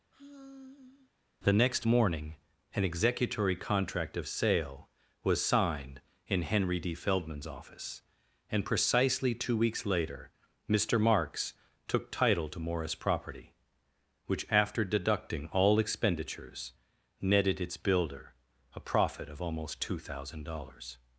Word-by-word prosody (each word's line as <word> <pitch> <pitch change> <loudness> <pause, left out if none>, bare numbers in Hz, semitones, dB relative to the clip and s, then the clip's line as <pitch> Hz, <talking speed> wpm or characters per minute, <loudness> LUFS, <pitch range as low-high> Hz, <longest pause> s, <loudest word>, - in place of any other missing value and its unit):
The 100 - +6
next 120 +1 +3
morning 90 -10 +3 0.4
an 100 - +2
executory 105 +2 +1
contract 95 -5 -2
of - - -4
sale 70 -4 0 0.3
was - - +2
signed 70 -2 +1 0.3
in 90 -2 +1
Henry 90 0 +1
D. 85 0 -4
Feldman's 85 -4 -2
office, 70 -5 -9 0.5
and - - 0
precisely 130 0 +3
two 120 0 -1
weeks 115 +1 0
later 85 -8 -2 0.4
Mister 110 +2 +3
Marks 110 -1 +2 0.3
took - - -1
title 80 -3 +2
to 85 - -9
Morris' 80 -1 -3
property - - -4 0.7
which, - - -2
after 105 +1 +4
deducting 90 -6 -1
all 100 +3 +6
expenditures, 105 -6 -2 0.5
netted 95 -1 +3
its 90 0 -5
builder 75 -9 -1 0.4
a - - -10
profit 75 - 0
of 75 - -12
almost 80 -3 -5
two - - -2
thousand 70 +3 -9
dollars. 65 -6 -9
90 Hz, 120 wpm, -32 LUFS, 80-105 Hz, 0.7 s, The